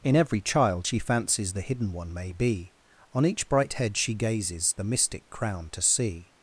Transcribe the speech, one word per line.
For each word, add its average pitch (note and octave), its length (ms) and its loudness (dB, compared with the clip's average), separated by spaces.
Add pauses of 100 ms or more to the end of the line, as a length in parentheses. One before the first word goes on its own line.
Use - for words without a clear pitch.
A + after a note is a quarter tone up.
In C3+ 120 4
every D3+ 260 4
child G2 460 2
she A#2 140 0
fancies G#2+ 540 0
The F#2+ 80 -4
Hidden A#2 300 -2
One E2+ 220 -8
may F2+ 180 -8
be, F#2+ 440 -2 (380)
On C3 120 2
each - 240 0
bright C#3 260 2
head A2 220 0
she - 180 -2
gazes G2+ 580 -2
The G2 120 -4
mystic - 440 -2
crown F2+ 420 -6
to - 100 -10
see. F2+ 640 0